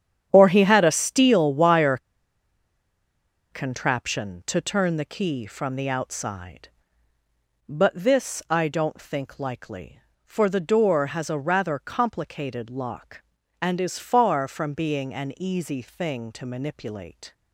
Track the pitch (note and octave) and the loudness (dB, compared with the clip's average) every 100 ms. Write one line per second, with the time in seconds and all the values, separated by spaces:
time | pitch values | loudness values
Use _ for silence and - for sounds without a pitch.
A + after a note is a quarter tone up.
0 | _ _ _ F#3+ F#3+ G3+ F#3+ G#3+ E3 - | _ _ _ 8 8 6 6 6 6 2
1 | - - C4 G#3 D3+ C#3 E3+ E3+ D3 B2+ | -2 2 4 6 4 4 4 6 4 0
2 | _ _ _ _ _ _ _ _ _ _ | _ _ _ _ _ _ _ _ _ _
3 | _ _ _ _ _ - C3+ B2 D3 B2 | _ _ _ _ _ -10 -8 -2 0 0
4 | - - G#2 F2 - F3 - G3+ F#3 D#3+ | -4 -6 -8 -10 -4 -4 -2 0 0 -2
5 | D3 - F#3 C3+ G2+ - C#3 C3 C3+ C3 | -6 -4 -4 -4 -8 -8 -6 -4 -4 -4
6 | - - A#2+ G2 F2+ - - _ _ _ | -4 -8 -8 -8 -14 -18 -20 _ _ _
7 | _ _ _ _ _ _ - D3+ F#3+ F3+ | _ _ _ _ _ _ -12 2 2 2
8 | G#3 C4+ - - - E3 D#3+ D#3+ D#3 - | 2 2 0 -12 -2 0 0 0 -2 -4
9 | - C#3+ C3+ - C#3 B2 - G2 C#2 - | -8 -8 -8 -8 -8 -8 -12 -14 -14 -20
10 | _ _ _ - G#3 G3 D#3 A3 G#3 D#3 | _ _ _ 0 0 0 0 2 4 2
11 | C#3 D#3+ D#3 D3+ C#3+ F#3 F3+ C#3+ - - | 0 -4 -4 -4 0 -2 0 -6 -6 -2
12 | A#3+ - D3+ - C#3+ A#2+ A2 B2+ B2 G2+ | -2 -2 -10 -8 -8 -8 -8 -8 -8 -10
13 | _ - _ _ _ _ F3+ F3+ F3+ - | _ -20 _ _ _ _ -2 -2 -4 -6
14 | - B3 A3+ D3 C3+ - D3+ C#3+ D#3+ C#3+ | 2 4 4 2 -2 -6 -6 -4 -2 -2
15 | C3+ A2 C#3 - F#3 F#3 D#3+ C3+ - _ | -4 -6 -8 -6 -4 -4 -4 -8 -10 _
16 | E3+ B2+ A2+ - B2+ B2 C#3+ - A#2 G#2 | -6 -6 -10 -12 -10 -6 -8 -8 -10 -10
17 | E2+ - - _ _ | -12 -18 -20 _ _